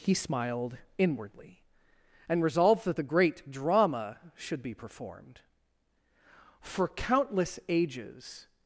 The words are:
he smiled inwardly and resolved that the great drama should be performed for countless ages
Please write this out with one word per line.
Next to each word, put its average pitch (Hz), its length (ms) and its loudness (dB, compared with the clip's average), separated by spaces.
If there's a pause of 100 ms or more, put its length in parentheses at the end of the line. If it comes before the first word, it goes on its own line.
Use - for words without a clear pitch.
he 190 140 2
smiled 123 600 -4 (200)
inwardly 120 640 -2 (640)
and 170 160 2
resolved 170 420 4
that 175 120 0
the 139 160 -4
great 160 400 2
drama 135 680 0 (160)
should - 260 -8
be 120 140 -8
performed 113 640 -16 (1200)
for - 260 -2
countless 214 800 0
ages 131 800 -4 (200)